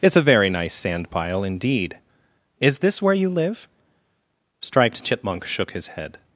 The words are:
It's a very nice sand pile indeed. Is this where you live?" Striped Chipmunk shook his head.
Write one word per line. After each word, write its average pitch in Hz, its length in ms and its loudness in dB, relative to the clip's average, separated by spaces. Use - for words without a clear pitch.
It's 190 140 4
a 175 60 8
very 117 280 6
nice 87 240 -2
sand 85 380 -4
pile 90 320 -4
indeed. 95 560 -4
Is 139 200 2
this 202 240 0
where 196 100 2
you 190 160 0
live?" 180 380 -4
Striped - 440 0
Chipmunk 98 420 -4
shook - 280 -6
his 87 160 -10
head. - 280 -12